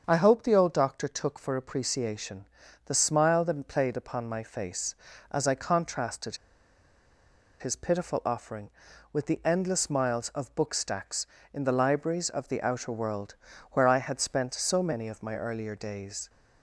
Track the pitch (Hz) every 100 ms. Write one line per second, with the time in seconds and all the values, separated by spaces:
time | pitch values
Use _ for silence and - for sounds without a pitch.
0 | - 165 202 226 - 202 180 156 135 -
1 | 143 - 147 - - 131 127 139 120 139
2 | 113 107 - 98 104 _ - - - -
3 | - 151 156 165 170 147 135 151 131 120
4 | - 127 117 113 110 - 92 - - -
5 | - - - 143 139 135 - 170 165 -
6 | 117 - 113 - _ _ _ _ _ _
7 | _ _ _ _ _ _ 131 - - 175
8 | 170 139 - 120 - 110 104 _ - -
9 | - 151 - 160 151 175 185 180 - 143
10 | 127 120 - - 135 - 151 - - 98
11 | - - - - - 143 131 127 131 147
12 | 160 175 170 - - - 120 123 - 113
13 | 110 104 101 - - - - - 127 131
14 | 123 131 - 139 131 - - 185 180 117
15 | 110 110 110 110 110 113 107 104 107 101
16 | 98 98 - _ _ _